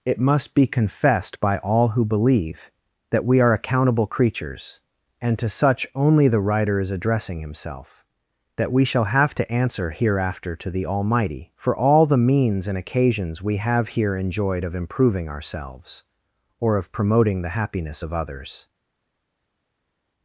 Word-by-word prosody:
It 125 Hz, -3 st, -2 dB
must 140 Hz, +2 st, +1 dB
be 140 Hz, -, +6 dB
confessed 115 Hz, -5 st, 0 dB
by 100 Hz, -1 st, 0 dB
all 115 Hz, +4 st, +2 dB
who 120 Hz, +2 st, +1 dB
believe 110 Hz, -5 st, 0 dB, 0.4 s
that -, -, +1 dB
we 130 Hz, +1 st, +5 dB
are 120 Hz, -2 st, +5 dB
accountable 120 Hz, 0 st, +1 dB
creatures, 115 Hz, 0 st, -3 dB, 0.4 s
and 120 Hz, -2 st, 0 dB
to 115 Hz, -, -2 dB
such 130 Hz, +4 st, +2 dB
only 145 Hz, +1 st, +5 dB
the 115 Hz, -4 st, +2 dB
writer 105 Hz, 0 st, 0 dB
is 95 Hz, -1 st, -3 dB
addressing 95 Hz, -3 st, -3 dB
himself, 75 Hz, -1 st, -10 dB, 0.5 s
that -, -, -2 dB
we 130 Hz, +1 st, +4 dB
shall 125 Hz, -2 st, +1 dB
have 135 Hz, +7 st, +2 dB
to -, -, -3 dB
answer 120 Hz, -8 st, -1 dB
hereafter 95 Hz, -4 st, -2 dB
to 90 Hz, +3 st, -8 dB
the 95 Hz, +1 st, -4 dB
Almighty 100 Hz, -, -2 dB
for -, -, -2 dB
all 150 Hz, +6 st, +5 dB
the 145 Hz, -2 st, +3 dB
means 120 Hz, -6 st, +2 dB
and 95 Hz, -2 st, -3 dB
occasions 95 Hz, -5 st, -1 dB
we 105 Hz, 0 st, -2 dB
have 120 Hz, +2 st, -1 dB
here 105 Hz, -4 st, -1 dB
enjoyed 95 Hz, 0 st, -3 dB
of 90 Hz, -2 st, -6 dB
improving 90 Hz, 0 st, -1 dB
ourselves, 70 Hz, -3 st, -9 dB, 0.6 s
or 110 Hz, -3 st, +1 dB
of 95 Hz, -2 st, -7 dB
promoting 105 Hz, -3 st, +1 dB
the 85 Hz, +5 st, -6 dB
happiness 90 Hz, -7 st, -4 dB
of 85 Hz, -1 st, -7 dB
others. 70 Hz, -4 st, -8 dB
105 Hz, 155 wpm, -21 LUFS, 95-120 Hz, 0.6 s, be